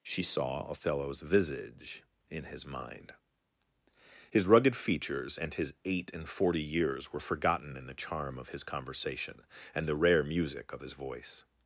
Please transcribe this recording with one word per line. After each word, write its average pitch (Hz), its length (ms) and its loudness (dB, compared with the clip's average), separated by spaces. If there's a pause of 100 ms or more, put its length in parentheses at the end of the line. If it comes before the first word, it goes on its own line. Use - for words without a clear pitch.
She - 200 -2
"saw 67 460 0
Othello's 71 520 -2
visage 73 800 0 (260)
in 80 160 -8
his 65 200 -8
mind." 65 480 -10 (1160)
His 98 160 6
rugged 120 280 10
features 69 640 -2
and 78 180 -4
his 73 300 -2
eight 92 280 -2
and 82 160 -10
forty 85 340 2
years 73 500 -2
were 73 80 -6
forgotten 76 560 0
in 65 100 -12
the 65 80 -12
charm 69 440 -4
of - 120 -12
his - 120 -8
conversation 67 800 -6 (320)
and 80 120 0
the 76 80 2
rare 80 300 6
music 73 480 -2
of - 80 -10
his 67 120 -10
voice. 65 520 -10 (200)